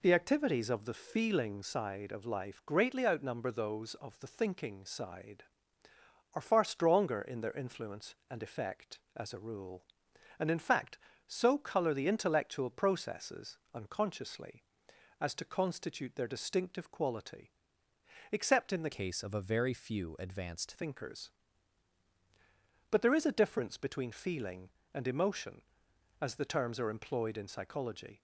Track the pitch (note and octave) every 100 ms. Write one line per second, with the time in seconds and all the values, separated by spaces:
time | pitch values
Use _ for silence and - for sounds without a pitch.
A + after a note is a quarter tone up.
0 | F3+ F3 - D4 C#4+ B2+ A2 A2+ A2 A#2
1 | - A3 A3+ F#3 A2 G2+ G2 C3+ G#2 G2
2 | G2+ G2+ A2 G#2 G2 - - E3+ B3 C4
3 | A#3+ E3 C3+ A#2+ A#2+ A#2+ G#2+ G#2+ A2+ -
4 | C3 - C3 - A3 F3+ B2+ G2 F#2+ -
5 | G2+ F2+ F#2+ G#2 - _ _ _ - -
6 | - _ _ D#3+ - A3+ G3+ - E3+ F3+
7 | F#3+ G#2+ - A#2+ A2 - B2+ - A2 G#2
8 | - - _ A#2 G#2+ - G#2 - - -
9 | _ - G#2+ G2+ A2 G#2 F#2 F#2 _ _
10 | _ _ - - D#3 E3 - B3+ - -
11 | - _ _ - A#3+ C#4+ - G3 E3+ C#3
12 | D3 A3 F#3 D#3 - - B2+ - G3 F3+
13 | - F2 - - - - _ B2 G#2 -
14 | G#3 - A#2+ - - - _ _ - -
15 | - _ D3 - - - F#3 - D3 -
16 | B2+ - A#2 B2+ - F#3 F#3 - - -
17 | D3 A2+ - - - _ _ _ _ _
18 | _ - - G#3 - C4 - F3+ D#3 -
19 | F#2+ - G#2 G#2 F#2 A2 B2+ B2 - G#2+
20 | E2 D#2+ F#2 F#2+ F2+ F2 - - E3 C3+
21 | - - - _ _ _ _ _ _ _
22 | _ _ _ _ _ _ _ _ _ G#3+
23 | A#3+ D#4 D4+ - G3+ - A#2 - C3+ -
24 | B2 - F#3 D#3+ G2+ F#2 F#2 _ _ -
25 | B2 C3 G3 - - - _ _ _ _
26 | _ _ C3+ - C#3+ D#3 A#2+ A#2 A2+ G#2+
27 | - B2+ A2 G#2+ G2 - F#2+ D3 B2 G#2
28 | - G2+